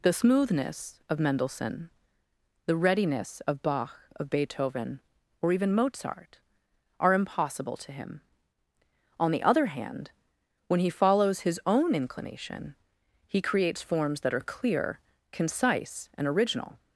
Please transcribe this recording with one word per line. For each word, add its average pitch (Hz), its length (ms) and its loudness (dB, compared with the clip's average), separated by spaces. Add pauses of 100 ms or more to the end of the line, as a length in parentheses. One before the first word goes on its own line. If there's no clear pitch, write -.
The 180 100 6
smoothness 233 960 2
of 156 100 0
Mendelssohn, 139 720 -2 (760)
the 165 100 2
readiness 180 720 0
of 143 120 -2
Bach, 139 380 -2 (160)
of 143 160 -6
Beethoven, 135 720 -2 (420)
or 170 80 2
even 196 240 2
Mozart, - 640 -4 (640)
are 185 120 6
impossible 156 680 0
to - 120 -16
him. 135 300 -12 (1000)
On 165 140 4
the - 100 -2
other 262 240 6
hand, 139 460 -8 (560)
when 180 100 2
he 180 100 2
follows 196 520 4
his 170 260 0
own 262 300 4
inclination, - 800 -8 (500)
he 196 140 0
creates 185 420 0
forms 147 400 -2
that 127 140 0
are 127 60 0
clear, - 600 -2 (320)
concise - 800 -2
and 147 140 -4
original. 165 520 -2 (160)